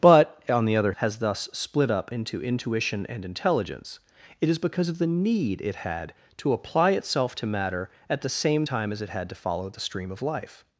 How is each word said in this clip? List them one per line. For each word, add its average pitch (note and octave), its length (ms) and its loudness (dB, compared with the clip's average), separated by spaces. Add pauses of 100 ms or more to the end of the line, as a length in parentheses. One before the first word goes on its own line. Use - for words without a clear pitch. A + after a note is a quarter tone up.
But, E3 480 8
on A#2+ 160 4
the A2 100 4
other G#2 220 4
has A2 200 -2
thus G#2+ 340 -2
split - 380 0
up G2 220 -2
into A2+ 300 -6
intuition A2+ 640 -2
and G#2 180 -10
intelligence, F#2 720 -4 (420)
it D3+ 80 0
is D#3+ 120 0
because F3 280 -2
of E3+ 120 -6
the E3+ 80 2
need F3 540 0
it F#2+ 140 -4
had E2 380 -8 (240)
to C#3 140 0
apply E3 400 2
itself - 440 -2
to A2+ 120 -4
matter F#2+ 420 -2 (180)
at C#3 140 -4
the C3 80 -4
same D3+ 360 0
time A2 280 -2
as G#2+ 80 -6
it G#2 100 -6
had F2+ 200 -6
to - 60 -10
follow F2+ 340 -4
the - 100 -16
stream F#2 320 -8
of F#2+ 100 -8
life. C#3 440 -8 (140)